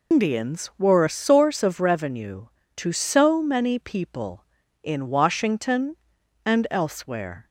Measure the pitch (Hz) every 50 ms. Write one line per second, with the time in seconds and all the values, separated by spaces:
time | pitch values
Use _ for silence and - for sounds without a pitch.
0 | _ _ 330 285 214 156 127 110 113 123 156 170 - - _ - 185 196 190 175
1 | 160 151 - - - - 277 285 294 302 285 - - 190 175 - 180 180 175 156
2 | 156 143 127 117 107 101 98 95 110 - _ _ _ _ _ - - 180 170 -
3 | - - - 277 294 302 320 320 311 294 277 247 240 247 247 240 _ - - 196
4 | 175 _ - 131 110 95 90 - _ _ _ _ _ _ _ _ - - 156 139
5 | 135 123 135 139 147 170 - - - 214 220 214 - 262 247 254 262 285 320 _
6 | _ _ _ _ _ _ _ _ _ 214 226 226 226 - - 190 165 147 - -
7 | - - 123 113 98 90 87 87 - _